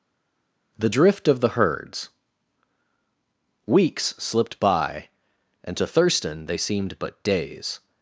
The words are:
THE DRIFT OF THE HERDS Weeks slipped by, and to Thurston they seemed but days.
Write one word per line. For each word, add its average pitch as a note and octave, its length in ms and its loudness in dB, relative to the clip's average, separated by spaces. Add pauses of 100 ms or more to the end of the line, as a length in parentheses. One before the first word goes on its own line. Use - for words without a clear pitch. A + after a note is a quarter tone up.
(760)
THE A2 140 0
DRIFT D3+ 400 2
OF B2+ 120 2
THE A#2 100 2
HERDS - 580 -2 (1600)
Weeks D#3+ 500 2
slipped - 420 -2
by, D#2 500 0 (540)
and F2+ 140 -8
to F#2 100 0
Thurston E2 600 0
they F2 100 -4
seemed G2 420 -4
but - 240 -10
days. - 580 -4 (200)